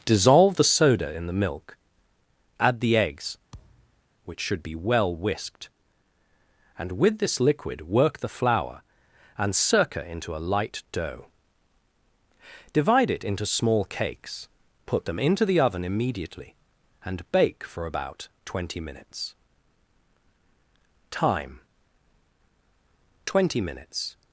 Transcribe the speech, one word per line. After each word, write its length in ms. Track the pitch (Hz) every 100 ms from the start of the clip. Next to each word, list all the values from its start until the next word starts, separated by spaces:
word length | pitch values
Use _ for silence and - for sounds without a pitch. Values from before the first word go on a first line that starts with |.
Dissolve 520 | - 107 110 147 196
the 80 | 180
soda 520 | 147 - 151 113 71
in 120 | 82 85
the 120 | 92
milk, 380 | 98 71 - - _ _ _ _ _ _ _ -
add 220 | 123 117
the 160 | 117 113
eggs, 400 | 90 71 - - _ - - _ _ _ _ _ -
which 140 | 82
should 240 | - 92
be 100 | 80
well 420 | 80 95 120 95 82
whisked, 540 | 101 - - _ - _ _ _ _ _ _ _ _ _ _ -
and 180 | 90
with 260 | 90 190 214
this 200 | - -
liquid 480 | 127 143 76 65 80
work 300 | 107 147 -
the 100 | 117
flour, 540 | - 123 110 64 64 _ _ _ _ _ -
and 160 | 104
circa 500 | - - 220 175 -
into 320 | 80 82 - 78
a 60 |
light 400 | 85 101 107 - _
dough. 340 | 90 78 60 - _ _ _ _ _ _ _ _ _ _ _ - - -
Divide 400 | 151 151 247 226
it 120 | 85
into 220 | - 98 85
small 380 | - 113 110
cakes, 640 | 95 - 92 - - - - _ _ _ -
put 180 | 107 -
them 140 | 87
into 260 | 135 190 202
the 140 | 175
oven 240 | 127 92
immediately, 720 | 90 101 123 107 76 - - _ _ _ _ _ 92
and 180 | 92 -
bake 340 | 185 170 -
for 220 | - - 82
about 420 | 73 69 - - _
twenty 360 | - 95 87 87
minutes. 560 | 78 65 - - - _ _ _ _ _ _ _ _ _ _ _ _ _ _ _ _ _ _
Time. 480 | - 151 87 69 67 _ _ _ _ _ _ _ _ _ _ _ _ _ _ _ _ -
Twenty 360 | 190 185 123
minutes. 540 | 87 65 - - - - _